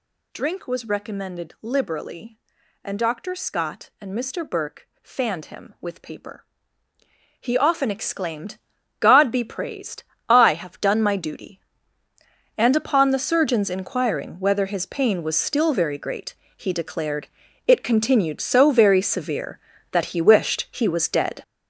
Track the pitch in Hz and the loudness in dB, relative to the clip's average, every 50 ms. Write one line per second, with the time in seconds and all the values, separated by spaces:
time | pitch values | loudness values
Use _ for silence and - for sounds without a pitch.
0 | _ _ _ _ _ _ _ - 240 311 359 381 - - 247 247 - 220 208 202 | _ _ _ _ _ _ _ -4 -4 -4 -4 -6 -6 -6 -6 -6 -2 -4 -4 -4
1 | 202 - 208 196 196 185 180 175 170 - - _ - 226 254 277 226 190 165 151 | -4 -6 -8 -6 -6 -6 -6 -8 -8 -10 -12 _ -8 -2 -2 -2 -2 -2 -6 -6
2 | - - 175 170 180 233 _ _ _ _ _ _ _ _ _ _ _ - 202 202 | -6 -10 -12 -12 -14 -18 _ _ _ _ _ _ _ _ _ _ _ -8 -4 0
3 | 233 226 247 247 - 370 359 - - - - 185 165 151 180 - - _ _ _ | 0 -2 -2 -2 -6 -8 -8 -8 -8 -6 -4 -4 -4 -4 -6 -12 -18 _ _ _
4 | 208 190 190 220 262 - - 349 320 - - 165 151 147 _ - _ _ _ _ | -10 -8 -6 -6 -6 -6 -6 -8 -6 -4 -4 -4 -4 -4 _ -18 _ _ _ _
5 | _ - - - 247 233 190 160 151 - - - - - - _ - 175 170 - | _ -10 -6 -4 -2 -2 -4 -6 -8 -12 -14 -16 -16 -20 -18 _ -10 -10 -10 -10
6 | - - 156 - - - - - _ _ _ _ _ _ _ _ _ _ _ _ | -16 -16 -16 -14 -14 -16 -16 -16 _ _ _ _ _ _ _ _ _ _ _ _
7 | _ _ _ _ _ _ _ _ - - 240 247 269 320 339 - 277 220 196 214 | _ _ _ _ _ _ _ _ -6 -2 0 2 2 2 0 0 -2 -4 -4 -4
8 | - - - - 190 165 160 151 156 202 - _ _ _ _ _ _ _ _ _ | -6 -10 -6 -6 -6 -6 -6 -8 -10 -12 -12 _ _ _ _ _ _ _ _ _
9 | - 214 247 285 302 240 214 254 233 226 - - 170 147 - - - - - - | 4 6 6 6 6 4 0 -4 -4 -4 -8 -8 -8 -8 -8 -12 -14 -16 -16 -18
10 | _ _ _ _ _ - 233 247 233 180 156 170 185 175 - _ - 196 208 220 | _ _ _ _ _ 4 6 6 6 6 4 0 -8 -14 -10 _ 0 2 2 4
11 | 220 208 202 196 - 151 151 - - - 190 _ _ _ _ _ _ _ _ _ | 2 0 0 -2 -4 -8 -10 -10 -14 -18 -20 _ _ _ _ _ _ _ _ _
12 | _ _ _ _ _ _ _ _ _ _ _ - 226 247 262 311 311 - - 277 | _ _ _ _ _ _ _ _ _ _ _ 0 2 2 2 2 0 2 2 4
13 | 277 269 262 254 - - 330 339 311 226 254 214 202 - 185 190 185 - - 254 | 4 4 2 -2 -2 0 0 0 2 2 2 0 0 -2 -4 -6 -8 -6 -4 -2
14 | 254 240 175 143 - - 156 180 190 196 202 202 196 190 208 185 - _ - - | 0 0 -2 -2 -6 -8 -10 -2 0 0 2 2 0 -2 -4 -6 -6 _ -4 -2
15 | 269 240 196 175 156 156 160 - - - - 285 320 330 262 214 170 151 143 143 | 0 0 0 0 -2 -2 -4 -4 -4 -2 0 0 2 2 2 0 0 -2 -2 -6
16 | - 143 104 - - - - _ _ _ _ _ - 190 175 180 165 - - 165 | -6 -6 -8 -8 -10 -14 -18 _ _ _ _ _ -4 -4 -2 -2 -4 -4 -6 -4
17 | 156 151 147 147 - _ _ _ _ _ _ _ _ - 247 - - - 233 220 | -4 -2 -4 -6 -6 _ _ _ _ _ _ _ _ 4 4 4 4 0 0 0
18 | 220 - 262 226 180 160 151 - - - - 247 277 302 254 233 214 202 196 185 | 4 4 4 4 4 0 -4 -6 -6 2 4 6 6 6 6 6 6 6 6 4
19 | 190 - - 190 147 170 151 135 - - - _ _ _ _ _ _ _ - 170 | 2 0 -4 -4 -4 -4 -6 -6 -6 -8 -12 _ _ _ _ _ _ _ -2 0
20 | 160 - - 170 165 190 220 - - - - - - _ - - 240 190 156 170 | 0 0 -2 4 8 8 8 8 6 -2 -6 -6 -8 _ -4 -2 0 0 2 0
21 | - - - 165 135 - - - - _ _ _ _ | -2 0 0 0 0 -2 -6 -10 -16 _ _ _ _